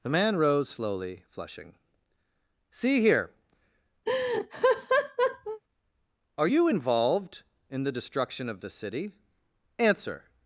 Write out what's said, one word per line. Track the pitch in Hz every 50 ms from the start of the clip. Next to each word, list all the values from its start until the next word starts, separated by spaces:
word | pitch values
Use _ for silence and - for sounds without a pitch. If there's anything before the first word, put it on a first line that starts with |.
| _
The | 127
man | 147 170 202 220 208
rose | 170 156 147 143 143 139
slowly, | - - - 113 104 101 92 92 92 92 87 _
flushing. | _ - - 85 - - - 82 82 85 _ _ _ _ _ _ _ _ _ _ _ _ _ _ _ _ _ _ _
"See | - - - 254 277 254
here" | 214 220 160 113 87 - _ _ _ _ _ _ _ _ _ _ _ _ _ _ _ 427 508 523 508 494 480 440 - - - - - 508 480 - - - 508 571 587 571 - - 494 480 - - _ 415 440 427 _ _ _ _ _ _ _ _ _ _ _ _ _ _ _
"Are | - 151
you | 170 262 330 349
involved | 330 262 165 120 127 120 117 117 123 160 202 196 170 - - _ _ _ _ _ _
in | 135 131
the | 135 139
destruction | 127 123 - - - 139 123 - - - 127
of | 120 107 90
the | 101 98
city? | - - - 101 101 135 196 208 _ _ _ _ _ _ _ _ _ _ _ _ _ -
Answer!" | 233 220 190 - - - 82 73 - _ _ _ _